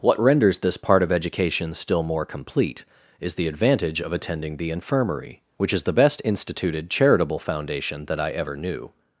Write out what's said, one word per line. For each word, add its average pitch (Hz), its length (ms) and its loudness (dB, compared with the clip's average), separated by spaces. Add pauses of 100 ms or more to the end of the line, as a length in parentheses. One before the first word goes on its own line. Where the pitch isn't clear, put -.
What 120 180 4
renders 120 380 6
this 92 200 0
part 95 260 6
of 87 80 0
education 85 640 0
still - 260 0
more 80 240 -2
complete, 71 600 -4 (340)
is 87 160 -6
the 85 120 -2
advantage 87 540 0
of 80 100 -6
attending 78 460 -4
the 82 140 -4
infirmary, 87 720 -4 (140)
which 98 140 -2
is 92 120 0
the 90 100 0
best 139 320 4
instituted 87 640 -2
charitable 87 480 2
foundation 73 680 -6
that 78 140 -4
I 78 120 -2
ever 71 260 -6
knew. 73 360 -8 (260)